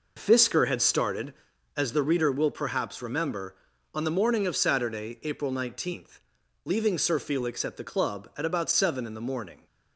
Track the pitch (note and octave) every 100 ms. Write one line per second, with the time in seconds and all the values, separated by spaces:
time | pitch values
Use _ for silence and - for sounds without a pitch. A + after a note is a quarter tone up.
0 | _ - - A#3 - E3 B2+ B2 - -
1 | A2+ G2 C3+ - _ _ _ - C3+ C#3+
2 | C#3 E3+ D#3 C3 D3+ - C#3 C3 A#2 -
3 | A#2 C#3 D#3+ G#2+ F#2+ - _ _ _ D#3
4 | D#3+ E3+ A3+ A#3 F#3+ - E3+ C3+ A#2+ A2
5 | G#2+ A#2+ D#3 C#3+ C#3 C3 B2+ G#2 F3+ G#2
6 | - - _ _ _ _ C#3+ G#3 G#3+ E3
7 | - D#3 - C#3 A#2+ A#2+ B2+ - - F#3+
8 | C#3+ G2+ G2+ - D#3+ F3 E3 - F#3+ C3
9 | A#2 A2 A#2+ C3 F#2+ C#2+ _ _ _